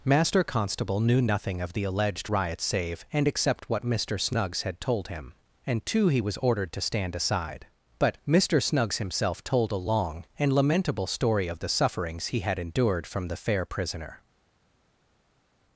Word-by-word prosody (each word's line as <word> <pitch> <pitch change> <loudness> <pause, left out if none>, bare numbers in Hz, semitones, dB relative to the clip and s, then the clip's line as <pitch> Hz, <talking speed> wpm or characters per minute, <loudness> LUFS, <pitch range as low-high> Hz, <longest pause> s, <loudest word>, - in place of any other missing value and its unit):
Master 160 +7 +5
Constable 105 - -2
knew 120 +3 +4
nothing 105 -5 -1
of 90 -1 -5
the 105 - -2
alleged 100 +1 -1
riot, 95 -5 -1
save 85 -4 -1
and 145 -1 +2
except 140 -2 +1
what 115 -1 -1
Mister 115 -3 -1
Snuggs 100 -2 0
had 95 -3 -6
told 115 -8 -2
him; 75 -7 -10 0.3
and 115 -3 -1
too 220 -3 +3
he 135 -8 +3
was 105 -2 -3
ordered 110 -9 0
to 100 - -2
stand 90 -5 -2
aside; 80 -6 -2 0.3
but - - +2
Mister 165 -1 +5
Snuggs 115 -5 +1
himself 95 -2 -2
told 115 -4 +1
a 90 -2 -4
long 95 -7 -1
and 145 -2 +2
lamentable 140 - +2
story 105 -7 +1
of 85 -1 -7
the - - -5
sufferings 85 -1 0
he 120 - -1
had 95 -4 -2
endured 85 0 0
from 90 -3 -5
the 85 - -5
fair - - -1
prisoner. - - -6
105 Hz, 170 wpm, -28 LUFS, 90-125 Hz, 0.3 s, Master